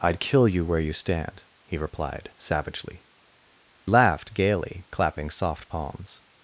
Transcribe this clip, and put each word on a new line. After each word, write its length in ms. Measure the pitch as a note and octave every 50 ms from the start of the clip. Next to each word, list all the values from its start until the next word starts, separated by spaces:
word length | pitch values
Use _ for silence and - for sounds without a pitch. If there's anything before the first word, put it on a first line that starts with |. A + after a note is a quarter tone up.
"I'd 180 | - F2 E2+ -
kill 280 | - - - C3+ B2
you 180 | A2 F2+ F2+ E2
where 140 | E2+ E2+ D#2+
you 140 | D#2+ D#2 D#2
stand!" 500 | - - - F2+ E2 D#2 - - - - _ _ _ _
he 120 | - -
replied, 540 | D2+ D#2 D#2 - - D#2 C#2 A#1+ - - - -
savagely. 680 | - - - E2 D2+ D2 - - - - - - E2+ - _ _ _ _ _ _ _ _ _ _ _ _ _ _ _ _
Laughed, 480 | - G#2 A#2+ B2 G2+ D#2 D2 - - -
gaily, 520 | - F#2+ G2+ G#2 F2 - - - F2 - _
clapping 400 | - - F#2 D#2 - D#2 D2+ D2
soft 400 | - - G2 E2+ D2+ - -
palms. 540 | _ - E2 D2+ C#2 - - F2+ - - - _ _ _ _